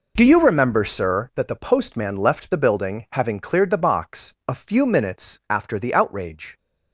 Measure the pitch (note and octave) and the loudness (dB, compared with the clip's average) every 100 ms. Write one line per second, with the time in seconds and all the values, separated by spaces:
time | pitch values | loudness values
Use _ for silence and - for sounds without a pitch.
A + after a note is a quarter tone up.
0 | _ - A#3+ E4+ G#3+ D3+ B2+ A2 G2+ - | _ 4 6 8 6 4 2 2 -2 -2
1 | F#2+ F#2 B2 - B2 - - C4+ - A#2+ | -2 -2 -4 -8 -6 -8 0 0 0 -6
2 | G2+ G2 G#2+ D#3 - E3 C3 G#2 G2 G#2 | -6 0 0 0 -4 0 2 0 -4 -8
3 | - C#3 A#2 G#2 - F3 G3 F#3 E3 F#2 | -8 -4 -2 -4 -2 -2 0 0 0 -2
4 | F2 - - _ - C3 - A3+ C#4 F3 | -4 -14 -16 _ -8 -8 -2 0 2 0
5 | G2+ - - - _ G#2 - G#2 A#2+ F3+ | 0 -6 -12 -12 _ -4 -2 -6 -2 0
6 | G#3+ G2 F2 D#2+ - - _ _ _ | 0 -4 -10 -12 -20 -20 _ _ _